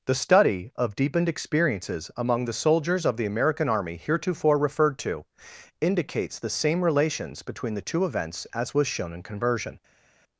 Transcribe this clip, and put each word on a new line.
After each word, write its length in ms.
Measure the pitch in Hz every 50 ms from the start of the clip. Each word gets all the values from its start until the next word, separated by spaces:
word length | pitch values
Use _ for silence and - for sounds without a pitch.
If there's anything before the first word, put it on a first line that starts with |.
| _
The 80 | - 131
study 560 | - - - 180 196 202 135 101 90 90 - _
of 180 | - 123 113 104
deepened 340 | - 135 143 - 170 175 170
experiences 800 | 151 - - - - 156 170 151 110 92 - - 92 82 80 - -
among 280 | - 120 123 120 120 127
the 120 | 117 110
soldiers 480 | - - 151 160 165 147 165 180 185 151
of 120 | 139 113
the 100 | 113 110
American 420 | 101 104 110 131 156 151 - 156 131
army 280 | 113 104 92 85 85
heretofore 600 | 87 - - 156 165 - 185 175 - - 156 147
referred 400 | 143 147 143 - - 156 151 135 -
to 260 | - 104 85 76 76 _ _ _ - - - - - - _ _
indicates 600 | - 175 196 175 151 - - 123 92 - - -
the 100 | - 110
same 320 | - - - 151 165 175
relations 640 | 175 170 147 143 151 156 - - 98 73 - - -
between 320 | - 107 - - 117 107
the 100 | 104 92
two 180 | - - 165 190
events 420 | 165 113 101 82 82 - - - -
as 220 | - 113 123 - -
was 140 | 143 147
shown 260 | - - - 113 85 82
in 80 | 87
conversion. 560 | 92 - 110 101 113 123 120 110 - - 71 - _ _ _ _ _ _ _ _ _ _ _